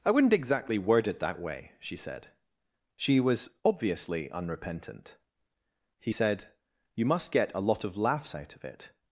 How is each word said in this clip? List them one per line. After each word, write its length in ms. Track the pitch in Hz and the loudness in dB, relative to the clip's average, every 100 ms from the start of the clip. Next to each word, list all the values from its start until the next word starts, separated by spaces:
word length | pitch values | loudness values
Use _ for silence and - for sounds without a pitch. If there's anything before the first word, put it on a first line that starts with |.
"I 80 | - | 4
wouldn't 220 | 254 262 | 4 6
exactly 460 | 202 127 135 - 107 | 4 2 -2 0 -2
word 280 | 95 113 104 | 6 4 4
it 120 | 90 | -2
that 200 | 78 85 | -4 -4
way," 340 | 85 69 - _ | -8 -8 -12 _
she 160 | - | -10
said. 320 | 87 - 65 - _ _ _ _ _ _ | -8 -8 -10 -14 _ _ _ _ _ _
She 240 | - - 135 | -6 2 4
was 300 | 127 120 - _ | 4 0 -2 _
obviously 680 | 220 196 107 85 - 85 73 | -2 0 -2 0 -2 -2 -4
unrepentant. 880 | 87 85 80 - 85 - - - - _ _ _ _ _ _ _ _ | -6 -6 -6 -8 -8 -10 -14 -18 -20 _ _ _ _ _ _ _ _
He 140 | 117 | -4
said, 360 | 110 110 101 - _ _ _ _ | 2 2 0 -8 _ _ _ _
"You 100 | - | -2
must 280 | 120 170 - | 0 0 0
get 180 | 131 104 | 0 0
a 60 | 95 | 0
lot 240 | 101 107 | 0 0
of 120 | 104 95 | -2 -2
laughs 380 | 113 147 - | -2 -2 -4
out 200 | 76 73 | -8 -12
of 100 | - | -14
it. 280 | 65 - - _ _ | -14 -14 -20 _ _